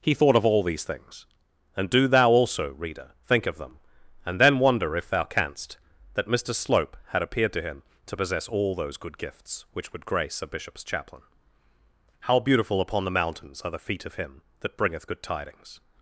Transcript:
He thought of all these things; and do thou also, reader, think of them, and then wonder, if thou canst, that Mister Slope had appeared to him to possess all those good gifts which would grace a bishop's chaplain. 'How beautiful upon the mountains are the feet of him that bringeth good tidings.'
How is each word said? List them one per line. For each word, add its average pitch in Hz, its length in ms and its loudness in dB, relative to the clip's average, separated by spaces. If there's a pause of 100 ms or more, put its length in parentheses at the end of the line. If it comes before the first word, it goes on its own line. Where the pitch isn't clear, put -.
He 147 140 2
thought 139 200 6
of 107 100 6
all 107 180 4
these 85 200 -2
things; - 440 -10 (500)
and 98 140 -4
do 131 180 4
thou 127 220 6
also, 117 400 4
reader, 71 460 -12 (100)
think 120 200 2
of 80 120 -4
them, 67 220 -14 (460)
and 90 140 -4
then 139 180 6
wonder, 113 380 2
if 87 140 -4
thou 87 160 0
canst, - 520 -6 (360)
that 101 120 -2
Mister 117 280 -2
Slope 92 420 0 (120)
had 90 140 -2
appeared 110 300 -2
to 80 100 -4
him 76 220 -10 (220)
to - 100 -10
possess 92 320 -4
all 101 280 -2
those 73 200 -6
good 82 220 -12
gifts - 560 -12
which - 180 -8
would - 140 -14
grace 85 360 -4
a 90 60 -8
bishop's - 380 -12
chaplain. - 380 -10 (1000)
'How 127 180 2
beautiful 113 400 2
upon 98 240 0
the 92 80 -2
mountains 82 480 -4
are 87 120 -6
the 82 60 -8
feet - 280 -8
of 80 100 -12
him 69 260 -8 (200)
that - 160 -8
bringeth 85 320 -2
good - 160 -6
tidings.' - 560 -8 (220)